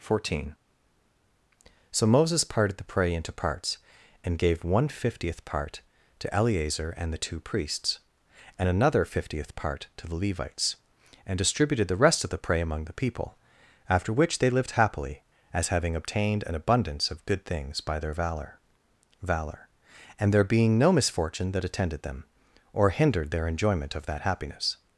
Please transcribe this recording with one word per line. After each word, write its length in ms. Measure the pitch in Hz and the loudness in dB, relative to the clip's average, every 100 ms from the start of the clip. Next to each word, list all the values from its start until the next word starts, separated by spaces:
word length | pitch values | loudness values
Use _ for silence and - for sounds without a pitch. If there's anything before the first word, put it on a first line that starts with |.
Fourteen 540 | - 110 - 78 73 - _ _ _ _ _ _ _ _ _ _ - _ _ | 0 -2 0 -4 -6 -14 _ _ _ _ _ _ _ _ _ _ -20 _ _
So 160 | - 110 | 2 6
Moses 360 | 127 165 165 | 6 6 2
parted 340 | - - 104 95 | 0 0 0 0
the 60 | |
prey 300 | - - 90 | -4 0 2
into 180 | 85 - | 0 -4
parts, 460 | - 85 - - - _ - - _ | -4 -4 -2 -6 -8 _ -20 -20 _
and 160 | 92 85 | -4 2
gave 240 | 87 82 | 2 2
one 240 | 85 98 143 | 2 2 2
fiftieth 580 | - 120 - 85 - | -2 -4 -4 -6 -6
part 360 | - 76 73 - _ _ _ _ | -6 -6 -6 -12 _ _ _ _
to 180 | - | -4
Eleazar 540 | 98 117 95 76 - 80 - | 0 2 2 -2 -4 -6 -6
and 160 | 85 | -6
the 60 | 78 | -4
two 200 | - 82 | -6 -8
priests, 600 | - 110 76 - - - _ _ _ - - - | -6 -4 -4 -4 -4 -6 _ _ _ -20 -20 0
and 100 | |
another 380 | 90 92 139 110 | 2 4 4 2
fiftieth 540 | 82 92 - 78 71 - | 0 -4 -4 -8 -8 -6
part 320 | 80 69 - - | -6 -6 -12 -14
to 100 | 82 | -8
the 80 | |
Levites; 640 | 82 101 87 65 - - - _ _ _ - - | -2 -2 -2 -6 -4 -4 -6 _ _ _ -18 -6
and 100 | 92 | 0
distributed 520 | 95 - 147 131 92 | 0 2 0 2 0
the 80 | 92 | 4
rest 260 | 147 - | 4 4
of 60 | - | -2
the 80 | 85 | -6
prey 240 | - 85 | 0 0
among 240 | 82 78 | 0 -4
the 80 | 78 | -6
people. 440 | - 127 - - _ _ _ _ _ - | -4 -4 -4 -10 _ _ _ _ _ 0
After 240 | 90 - | 0 2
which 260 | 113 165 - | 2 2 4
they 100 | 127 | 2
lived 220 | 127 123 | 2 0
happily, 520 | - 110 - 69 78 _ _ _ | 2 2 2 -8 -10 _ _ _
as 140 | 87 82 | -4 0
having 300 | 90 82 82 | 0 0 -4
obtained 480 | - 107 104 104 - | -4 -2 0 0 -2
an 80 | |
abundance 560 | 82 - 120 85 73 - | -4 2 2 2 -4 -4
of 140 | 87 | -6
good 200 | - 98 | -2 -4
things 360 | - 82 69 - | -2 -6 -6 -8
by 180 | - 78 | -6 -4
their 140 | 76 | -4
valor 480 | 76 85 78 71 - _ _ _ _ _ _ | -2 -2 -4 -8 -16 _ _ _ _ _ _
valor, 460 | 90 82 78 - - _ _ - - - | -4 -2 -4 -12 -20 _ _ -20 -20 0
and 160 | 104 | 4
there 120 | 104 | 4
being 340 | 98 113 113 110 | 4 4 6 6
no 140 | 156 | 6
misfortune 580 | 175 - - 80 - 92 | 4 2 -2 -4 -4 -4
that 140 | 95 | -2
attended 380 | - - 92 80 | -4 -2 -2 -4
them, 200 | 76 65 - _ _ _ _ | -8 -10 -14 _ _ _ _
or 200 | - 101 | 2 2
hindered 400 | - 156 90 76 | 6 2 2 0
their 180 | 82 82 | -2 -2
enjoyment 480 | 80 104 90 69 78 | 0 0 0 -2 -8
of 80 | |
that 160 | 73 76 | -6 -4
happiness. 560 | 98 90 71 - - - _ | -2 -4 -6 -6 -6 -6 _